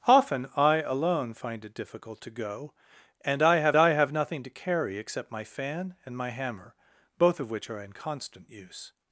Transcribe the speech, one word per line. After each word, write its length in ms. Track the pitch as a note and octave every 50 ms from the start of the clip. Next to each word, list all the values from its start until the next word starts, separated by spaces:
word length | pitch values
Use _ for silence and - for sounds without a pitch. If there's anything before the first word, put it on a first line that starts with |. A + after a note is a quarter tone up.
| -
Often 400 | - B3+ C#4 C4 - D3 B2+ B2+ - _
I 220 | C#3+ C#3+ D3+ D#3
alone 560 | D#3+ D3+ C3 C3 C3+ D#3 F3 F3 D#3 B2+ A#2 A2
find 280 | - - A#2+ A2+ A2 G#2
it 120 | G#2 G#2+
difficult 460 | - G#2+ - - A2 - A2+ A2 _
to 100 | - A#2+
go, 420 | A2+ A#2+ A2 G#2 G2+ A2+ C#3+ D3 _ _ _ _ _ - _ _ _ _ -
and 200 | C#3+ C#3 C#3 D#3
I 140 | E3 E3+
have 200 | D#3+ D3+ D3+ C#3+
I 140 | D3+ E3 E3+
have 200 | D3+ D3 D3 C#3
nothing 320 | D3 D#3 D3 - E3+ C#3+
to 80 | A#2+ B2+
carry 480 | _ - - F3+ F3 E3 C#3+ G2+ F#2+ G2+
except 320 | G#2+ - - C#3 A#2+ _
my 140 | A#2 G#2+ G#2+
fan 500 | - - - C3+ C#3 D3+ E3+ F#3+ F#3 F3+ _ _
and 120 | C3 B2
my 140 | B2 B2 B2
hammer, 440 | A#2 B2 C3+ B2+ A2+ F#2 F#2 - _ _ _ _ _ _ _ _ _ _
both 200 | E3+ F3 F3 -
of 120 | C3+ A2
which 200 | A2+ G#2 - -
are 120 | A2+ G#2
in 100 | G2+ G2+
constant 580 | G2+ - - D#3 D3+ C3+ - - - F#2+ F2 _
use. 440 | - G#2 F#2 F2+ - - - - _ _ _ _